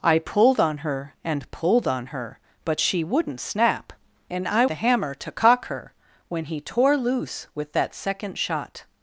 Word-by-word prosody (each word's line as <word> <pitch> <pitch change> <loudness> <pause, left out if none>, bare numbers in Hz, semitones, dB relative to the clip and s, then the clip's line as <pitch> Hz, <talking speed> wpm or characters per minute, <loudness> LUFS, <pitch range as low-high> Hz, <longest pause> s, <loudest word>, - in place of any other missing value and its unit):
I 165 -1 +6
pulled 215 +10 +4
on 155 -2 +2
her 140 -2 -5
and 145 -5 -3
pulled 210 +9 +2
on 130 -1 -1
her, 125 -4 -8 0.3
but 155 -2 -1
she 175 -3 +2
wouldn't 275 - -1
snap, - - 0 0.4
and 180 0 -3
I 235 +4 +4
the - - -1
hammer 230 - +1
to 140 - -9
cock 240 +2 +5
her - - -8 0.4
when 165 -2 -4
he 155 -1 -5
tore 255 - +3
loose 250 -1 -2
with 150 0 -7
that - - 0
second 195 0 -5
shot. - - -3
170 Hz, 180 wpm, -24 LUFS, 150-235 Hz, 0.4 s, I